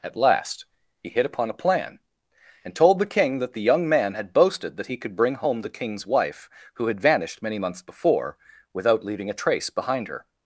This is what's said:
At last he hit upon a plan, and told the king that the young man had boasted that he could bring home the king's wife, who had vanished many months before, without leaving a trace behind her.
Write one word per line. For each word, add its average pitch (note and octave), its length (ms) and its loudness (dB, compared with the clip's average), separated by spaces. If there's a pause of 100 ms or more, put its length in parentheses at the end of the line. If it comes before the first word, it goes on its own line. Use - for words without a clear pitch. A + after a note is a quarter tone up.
At E2 120 -12
last - 500 0 (340)
he G#2+ 100 -14
hit B2 160 0
upon A#2 240 -4
a A2 40 -8
plan, - 460 -2 (640)
and F2+ 120 -14
told F3+ 240 6
the G3+ 60 0
king D3 340 0
that B2 140 -4
the A2+ 80 -8
young D3 260 4
man A#2 260 2
had G#2 200 -10
boasted E3 440 2
that G2+ 100 -8
he B2+ 100 -6
could G#2 180 -10
bring A#2+ 200 2
home B2+ 260 -4
the A2 80 -8
king's G#2+ 380 -10
wife, G2 420 -2 (260)
who A#2 120 -2
had G#2 120 -2
vanished G#2 420 0
many G#2+ 180 -4
months F2+ 220 -6
before, D2 560 -2 (360)
without A2 300 2
leaving G2+ 260 -6
a G#2 40 -6
trace - 360 -2
behind B2+ 380 -4
her. - 180 -12 (200)